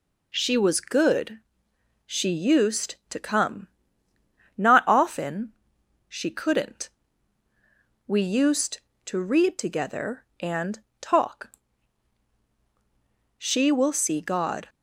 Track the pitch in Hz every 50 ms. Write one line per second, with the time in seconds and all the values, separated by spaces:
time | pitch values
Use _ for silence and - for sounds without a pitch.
0 | _ _ _ _ _ _ - - - - 247 240 208 180 156 - - - - 269
1 | 320 285 160 - - - 220 - _ _ _ _ _ _ _ _ _ _ _ _
2 | _ - - - - 190 175 156 170 247 320 294 208 214 220 - - - - _
3 | _ _ - - - - 214 214 185 - - - - _ _ _ _ _ _ _
4 | _ _ _ _ _ _ _ _ _ _ _ - 196 226 247 - - - 208 247
5 | 311 339 - - 151 143 151 190 240 226 _ _ _ _ _ _ _ _ _ _
6 | _ _ - - - 170 - - - 311 311 240 - - - _ - - _ _
7 | _ _ _ _ _ _ _ _ _ _ _ _ _ _ _ _ _ _ _ _
8 | _ - 202 208 196 180 190 254 277 294 294 - - - - - _ _ _ _
9 | _ - - 185 185 185 254 320 349 370 - - - 175 - 156 143 - - -
10 | - - 247 - _ _ _ _ - 175 170 165 170 190 214 - _ _ _ _
11 | - - - 320 - - - _ - - - _ _ _ _ _ _ _ _ _
12 | _ _ _ _ _ _ _ _ _ _ _ _ _ _ _ _ _ _ _ _
13 | _ _ _ _ _ _ _ _ - - - 254 262 294 294 254 262 294 285 -
14 | - - 156 151 170 - 185 180 170 - - - - - _ _